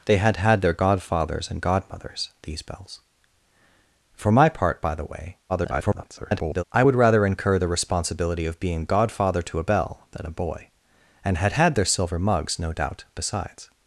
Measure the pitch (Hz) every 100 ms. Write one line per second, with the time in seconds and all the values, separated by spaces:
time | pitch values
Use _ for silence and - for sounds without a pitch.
0 | - 101 110 98 107 107 90 85 92 98
1 | - 85 78 78 - 85 90 95 - -
2 | - - - _ - 78 - - 98 -
3 | _ _ _ _ _ _ _ _ _ _
4 | _ - 107 117 156 - 87 - 82 78
5 | - - 85 - _ 92 87 - - -
6 | - - - 104 80 90 87 117 135 123
7 | 117 110 101 95 101 95 90 87 - 90
8 | 82 82 85 85 82 80 90 82 78 98
9 | 113 - 98 87 - 82 80 104 71 -
10 | _ - 80 82 85 - - _ _ _
11 | _ _ 98 85 101 139 170 135 92 -
12 | 87 85 98 90 78 - 82 80 73 -
13 | - - - 98 - - - _